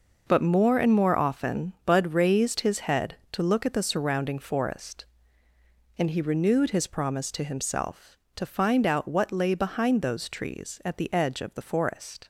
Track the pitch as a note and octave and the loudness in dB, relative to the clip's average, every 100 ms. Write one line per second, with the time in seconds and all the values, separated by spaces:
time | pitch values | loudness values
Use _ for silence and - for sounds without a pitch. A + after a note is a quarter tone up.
0 | _ _ _ F3 E3+ F3 A3+ B3+ A#3 G#3+ | _ _ _ 2 4 4 4 4 4 4
1 | F#3+ - C#3+ C3+ B2+ C3+ E3+ - - F3 | 4 2 0 -2 -4 -4 -6 -6 2 2
2 | F3 D#3+ F3 G3+ A#3 - G#3+ G3+ - C#3 | 4 2 4 4 2 0 -2 -2 0 0
3 | - - _ - E3+ A3 B3+ A3 F#3+ E3 | -2 -10 _ -2 0 0 0 -4 -2 -2
4 | D3 C#3 C#3 C#3 - C#3+ B2 - - - | 0 -2 -2 -6 -4 -2 -2 -4 -14 -18
5 | - _ _ _ _ _ _ _ _ - | -20 _ _ _ _ _ _ _ _ -4
6 | E3+ E3 D3+ D#3 F3+ B3+ C#4+ F#3 - - | -2 0 0 2 2 2 2 0 -2 -4
7 | C#3 C3+ C3+ - D3 C3+ - - - - | -2 -2 -6 -6 -6 -4 -4 -4 -4 -8
8 | - _ _ - F3+ - F#3+ B3+ G3+ D3 | -20 _ _ -10 -6 0 2 4 4 0
9 | - D#3+ G#3 F#3 F3+ F#3 F#3+ - A#3 B3 | 0 -2 0 0 0 0 -2 0 0 2
10 | C3+ A#2+ - - - - - - F3+ - | 0 -4 -8 -8 -8 -8 -12 -8 -8 -6
11 | F3 F3+ C#3+ C3+ - - - D#3+ D#3+ - | -2 0 0 -2 -8 -10 -4 -2 -2 -4
12 | - - | -16 -18